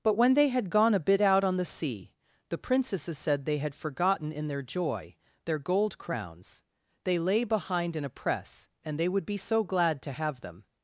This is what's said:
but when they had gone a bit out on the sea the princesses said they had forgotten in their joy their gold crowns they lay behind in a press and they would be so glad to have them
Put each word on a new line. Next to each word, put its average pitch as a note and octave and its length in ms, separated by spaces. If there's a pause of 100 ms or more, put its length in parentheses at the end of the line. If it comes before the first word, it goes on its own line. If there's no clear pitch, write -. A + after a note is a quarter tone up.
but A3 140
when B3 160
they D4 160
had A#3+ 220
gone G#3+ 240
a F#3+ 40
bit G3 220
out G3 220
on F#3 140
the F3+ 80
sea G#2+ 500 (340)
the E3+ 80
princesses G3+ 640
said C#3+ 260
they D3+ 140
had C#3+ 160
forgotten D#3 560
in D3+ 160
their C#3+ 160
joy B2+ 520 (300)
their D#3 140
gold G3 400
crowns F2+ 640 (400)
they F3+ 160
lay G3 240
behind F3 520
in D3 80
a C#3 60
press - 580 (160)
and D3 160
they E3+ 80
would F#3 180
be G#3 120
so A3 260
glad E3+ 380
to D3 100
have C#3 300
them F2+ 240 (200)